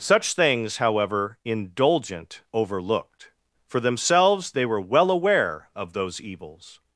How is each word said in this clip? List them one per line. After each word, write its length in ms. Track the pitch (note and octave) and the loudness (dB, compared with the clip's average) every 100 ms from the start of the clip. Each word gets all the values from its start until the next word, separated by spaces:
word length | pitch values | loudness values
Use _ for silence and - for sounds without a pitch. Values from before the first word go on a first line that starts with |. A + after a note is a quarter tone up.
Such 320 | - G#3 - | 4 2 2
things, 440 | - D#3+ A#2+ A2 - | 2 2 2 -2 0
however, 600 | A#2+ G#2+ G2+ G#2 G2+ - | 0 2 0 -2 -4 -8
indulgent 960 | A#2+ A2 F#2+ F2+ C3+ E3+ A2 F2 D#2+ - _ | -6 -6 -6 0 2 2 -4 -12 -12 -20 _
overlooked. 760 | A2+ G2+ G2 F2+ G#2+ - _ - _ _ _ | -4 -2 -4 -2 -4 -4 _ -20 _ _ _
For 160 | _ B2+ | _ -2
themselves, 680 | A#2+ B2 - F3 F#3+ G3+ F3+ | -2 -2 2 4 4 2 -2
they 160 | C3+ B2 | -4 -2
were 120 | G#2+ | -2
well 300 | F#2 C#3 F#3 | 2 2 4
aware 600 | F3+ F#3+ F#3+ F#2+ D#2 - | 2 2 2 0 -4 -14
of 180 | G#2 F#2 | -12 -8
those 280 | G2 F#2+ - | -6 -6 -6
evils. 600 | G#2 F#2 D#2 D#2+ - - _ | -12 -14 -16 -18 -20 -20 _